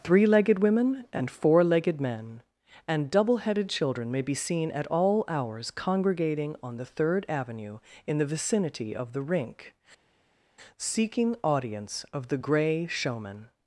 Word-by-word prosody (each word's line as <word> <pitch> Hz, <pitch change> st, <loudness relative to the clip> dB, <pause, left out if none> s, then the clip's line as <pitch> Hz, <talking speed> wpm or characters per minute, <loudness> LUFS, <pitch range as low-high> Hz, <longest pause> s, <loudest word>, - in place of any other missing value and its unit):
Three 185 Hz, +7 st, +7 dB
legged 215 Hz, -1 st, +6 dB
women 240 Hz, +5 st, +3 dB
and 125 Hz, -1 st, -3 dB
four 160 Hz, +5 st, +5 dB
legged 170 Hz, -2 st, +2 dB
men, 115 Hz, -2 st, -6 dB, 0.5 s
and 150 Hz, -4 st, -1 dB
double 215 Hz, +5 st, +4 dB
headed 210 Hz, -3 st, -1 dB
children 125 Hz, -, -2 dB
may 135 Hz, +2 st, -2 dB
be 140 Hz, +2 st, -2 dB
seen 160 Hz, +3 st, -2 dB
at 145 Hz, +1 st, -5 dB
all 195 Hz, +7 st, +3 dB
hours 120 Hz, -8 st, -4 dB
congregating 170 Hz, -6 st, -1 dB
on 120 Hz, -2 st, -9 dB
the 125 Hz, +1 st, -9 dB
Third 165 Hz, +8 st, 0 dB
avenue 115 Hz, -7 st, -6 dB, 0.3 s
in 155 Hz, -, -1 dB
the 150 Hz, -, +2 dB
vicinity 155 Hz, -, -2 dB
of 125 Hz, -2 st, -8 dB
the 140 Hz, -, -4 dB
Rink, 175 Hz, +6 st, -5 dB, 1.0 s
seeking 230 Hz, +1 st, 0 dB
audience 115 Hz, -9 st, -2 dB
of 140 Hz, -4 st, -7 dB
the 145 Hz, -, -1 dB
grey 155 Hz, +5 st, +1 dB
showman. 110 Hz, -9 st, -5 dB
155 Hz, 150 wpm, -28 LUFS, 125-190 Hz, 1.0 s, Three